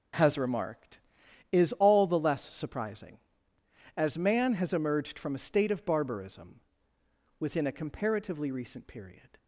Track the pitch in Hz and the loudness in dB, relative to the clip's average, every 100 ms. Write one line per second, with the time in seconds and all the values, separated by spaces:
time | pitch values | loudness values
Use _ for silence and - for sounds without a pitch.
0 | _ - 151 143 127 117 98 113 _ - | _ 4 4 4 -2 -2 -4 -10 _ -20
1 | _ _ _ - _ 180 170 - 202 208 | _ _ _ -20 _ 4 4 6 6 8
2 | 190 170 156 139 - - 151 131 110 101 | 6 4 2 0 -6 -10 -8 -6 -8 -10
3 | 87 110 _ _ _ _ _ _ - - | -18 -20 _ _ _ _ _ _ -14 -2
4 | 156 160 185 233 254 196 185 170 151 151 | -2 0 0 2 0 0 0 0 0 0
5 | 143 - 151 135 - 208 208 202 - 156 | -2 -8 -6 -6 -2 0 0 -2 0 0
6 | 139 107 95 - 156 - _ _ _ _ | 0 -6 -8 -16 -20 -20 _ _ _ _
7 | _ _ _ _ 151 170 143 - 156 - | _ _ _ _ -4 -2 -2 -4 -10 -4
8 | 214 214 202 151 147 131 123 120 - 117 | -2 -2 -4 -6 -4 -4 -8 -12 -14 -16
9 | 92 90 - _ | -16 -18 -20 _